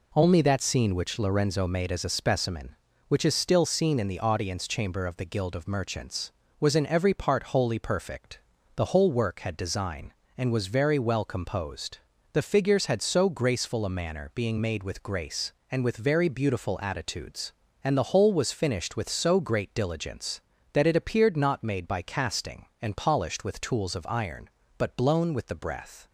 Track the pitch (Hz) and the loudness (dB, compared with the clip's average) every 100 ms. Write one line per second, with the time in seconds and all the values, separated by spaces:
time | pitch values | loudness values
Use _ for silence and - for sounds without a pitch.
0 | _ 156 170 180 143 135 - 131 110 90 | _ 4 8 8 6 2 2 2 2 2
1 | 87 - 98 101 101 92 92 92 90 90 | -2 0 2 2 2 0 0 0 -2 -2
2 | - - - 101 - 82 64 - _ _ | -2 -2 0 0 0 -6 -10 -18 _ _
3 | _ 143 165 - - 180 156 - 160 139 | _ 2 2 0 4 4 4 0 0 0
4 | 98 90 113 107 98 92 - - 101 95 | 0 0 0 0 -2 -4 -6 -4 -2 -2
5 | 90 87 92 104 92 87 101 101 90 - | -4 -6 -6 -4 -4 -6 -4 -4 -4 -8
6 | - - - _ _ _ 151 156 143 165 | -8 -8 -10 _ _ _ 2 2 2 2
7 | 196 185 - 131 - 135 120 113 - 95 | 2 2 0 0 2 2 2 0 -2 -4
8 | - 67 _ - _ _ _ - 110 185 | -4 -14 _ -20 _ _ _ -4 2 4
9 | 196 120 101 - 98 80 87 104 95 71 | 4 4 0 -2 -8 -6 -4 -2 -4 -6
10 | 65 _ _ - 127 113 95 127 147 147 | -14 _ _ -4 0 0 0 0 2 2
11 | 117 113 101 92 90 98 76 69 - - | 2 0 -2 -6 -4 -4 -4 -10 -12 -14
12 | _ _ _ 156 - 208 190 202 - 113 | _ _ _ -4 2 2 4 0 2 -2
13 | - 180 190 127 123 123 - 120 101 92 | 2 2 2 2 0 0 -2 -2 -2 -2
14 | 82 78 71 - 117 110 113 107 95 - | -4 -8 -8 -4 -2 0 -2 -2 -4 -8
15 | - 98 73 - - _ _ 131 123 113 | -6 -6 -4 -6 -8 _ _ -2 -2 0
16 | 113 160 175 127 139 123 - 92 101 90 | 0 2 2 0 0 0 -2 -4 -4 -4
17 | - 87 65 - - _ _ _ 135 139 | -6 -10 -10 -10 -12 _ _ _ 0 0
18 | 117 190 214 180 120 - 156 98 - - | 4 6 6 4 0 0 -2 0 -4 -6
19 | - - 165 185 131 113 95 - 95 80 | -4 -2 2 2 2 -2 0 -4 -4 -4
20 | - 52 - - _ _ _ 147 156 160 | -8 -8 -10 -10 _ _ _ 4 4 4
21 | - 220 220 156 139 135 113 98 87 95 | 2 2 4 4 0 0 -2 -4 -2 -6
22 | - - 127 - - 62 - _ 110 - | -4 -4 -2 -4 -8 -14 -18 _ -8 -2
23 | - 147 85 - 101 - - 120 92 92 | 2 2 0 -4 -8 -8 -4 -2 -2 -6
24 | - 117 98 64 - _ _ _ 120 - | -4 -4 -4 -8 -16 _ _ _ -4 0
25 | 127 165 170 131 - 82 85 65 - - | 2 2 0 -2 -6 -6 -6 -6 -10 -20
26 | - | -20